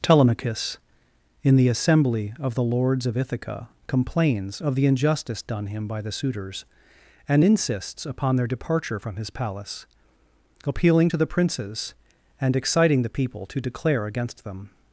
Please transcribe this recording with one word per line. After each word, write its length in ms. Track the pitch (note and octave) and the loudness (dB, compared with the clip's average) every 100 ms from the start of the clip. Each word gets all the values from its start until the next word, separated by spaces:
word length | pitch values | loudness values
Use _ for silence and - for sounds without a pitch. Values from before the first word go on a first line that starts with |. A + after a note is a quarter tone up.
Telemachus 760 | - D#3 B2 A#2 B2 A2 - - _ _ _ _ _ _ | 8 8 8 4 -4 -6 -8 -10 _ _ _ _ _ _
in 120 | C#3 | 4
the 120 | C3+ B2+ | 6 4
assembly 680 | A2+ - D#3 C3+ A2+ G#2 A#2 | 2 4 4 4 0 -6 -6
of 160 | C3+ | -4
the 80 | A#2+ | -2
lords 420 | A#2+ B2 B2+ C3 | 0 0 0 0
of 120 | B2 A#2 | -2 -2
Ithaca 520 | C3 A#2+ - G#2 A#2 _ - | -4 -6 -8 -10 -12 _ -2
complains 760 | B2+ B2+ E3+ D#3+ G#2+ F#2+ - | 0 0 2 2 0 -4 -6
of 160 | D#3 | -4
the 100 | C3 | 2
injustice 560 | C#3 C3 D3 D3+ - A2 | 2 4 2 0 -4 -10
done 260 | - G#2+ G2+ | -6 -6 -6
him 200 | G#2+ G#2+ | -6 -6
by 140 | G#2+ | -6
the 100 | G#2 | -6
suitors, 540 | - C3+ G#2+ F#2+ F#2+ - _ _ _ _ _ - | -4 -4 -4 -10 -12 -16 _ _ _ _ _ 0
and 160 | C#3+ | 4
insists 600 | F3+ A3 - G2+ - - | 6 4 2 -6 -8 -12
upon 300 | D3+ - C3+ | -12 -4 0
their 120 | C3 A#2+ | 0 0
departure 520 | B2 - D#3+ - G#2+ | -4 -2 -4 -2 -6
from 200 | A#2 F#2+ | -6 -8
his 140 | G#2+ | -10
palace; 560 | - A#2 G2 G#2 - - _ _ _ _ _ _ _ | -6 -6 -6 -12 -16 -16 _ _ _ _ _ _ _
appealing 440 | C#3+ - E3+ E3 E3+ | -6 2 4 6 4
to 100 | D#3 | 2
the 80 | D#3+ | 0
princes, 680 | - F3 - G2+ A2 - - _ _ _ _ | 0 0 -2 -8 -10 -12 -16 _ _ _ _
and 160 | C3+ C3 | 0 0
exciting 460 | - E3 E3 C3+ | 0 2 4 4
the 80 | A#2 | 0
people 360 | - B2+ G2 F#2+ | -2 -4 -6 -8
to 140 | C3+ | -6
declare 460 | A#2+ - D#3+ C3 G#2+ | -6 -4 0 0 -2
against 380 | A2+ A#2+ - | -6 -6 -8
them. 260 | G#2+ F#2+ G2 _ _ | -12 -12 -14 _ _